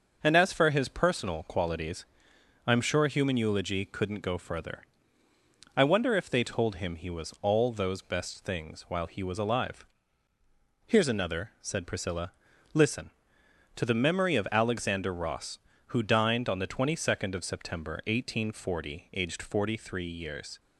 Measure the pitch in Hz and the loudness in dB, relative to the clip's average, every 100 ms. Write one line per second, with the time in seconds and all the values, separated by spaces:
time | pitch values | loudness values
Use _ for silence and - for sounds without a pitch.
0 | _ _ 156 165 185 - 156 143 123 - | _ _ 6 6 6 4 4 4 0 2
1 | 175 170 104 80 - 95 85 82 80 80 | 2 2 -4 -4 -2 0 0 0 -4 -6
2 | - _ _ _ _ _ - 120 - 151 | -12 _ _ _ _ _ 2 2 4 2
3 | 147 143 139 127 110 101 92 98 98 - | 2 2 2 2 2 2 0 -2 -4 -2
4 | 98 104 - 90 - 85 - - - _ | -2 -2 -2 -4 -4 -6 -6 -12 -14 _
5 | _ _ _ _ _ _ - - 139 196 | _ _ _ _ _ _ -6 2 4 4
6 | 247 202 - 127 117 - 113 92 92 82 | 4 0 0 0 0 0 0 0 -6 -6
7 | 90 82 78 - 101 107 123 107 95 95 | -6 -6 -8 -4 2 4 2 0 -2 -2
8 | - 90 - - - 87 78 82 - 87 | -4 -4 -4 -10 -6 -6 -6 -16 -6 -4
9 | 82 - 92 90 104 123 104 - - _ | -4 -6 -6 -2 0 0 -2 -8 -20 _
10 | _ _ _ _ _ _ _ _ _ 220 | _ _ _ _ _ _ _ _ _ 4
11 | 139 107 87 82 98 _ - 101 90 95 | 4 0 -2 -4 -6 _ -6 -6 -4 -6
12 | - 85 85 _ _ _ _ 156 147 - | -4 -4 -6 _ _ _ _ 2 2 2
13 | 85 _ _ _ _ _ _ - 117 113 | -12 _ _ _ _ _ _ -4 0 4
14 | 139 190 185 135 95 107 117 117 - 98 | 4 2 2 2 2 2 2 0 -2 -2
15 | 95 87 82 67 - - _ _ _ 127 | -2 -2 -4 -4 -8 -14 _ _ _ -4
16 | 107 110 110 117 120 92 92 - 135 165 | 4 4 4 2 0 -2 -4 -2 -2 0
17 | - 107 98 92 - 92 - 90 80 78 | 0 0 -2 -4 -6 -8 -6 -6 -6 -6
18 | - 113 - 117 107 - - 85 76 71 | -2 -2 -2 -4 -4 -4 -6 -4 -6 -10
19 | - 95 87 - - 107 104 110 - 92 | -10 -6 -4 -6 -4 -2 -2 -4 -6 -8
20 | 87 85 80 71 - - _ | -6 -8 -8 -10 -12 -18 _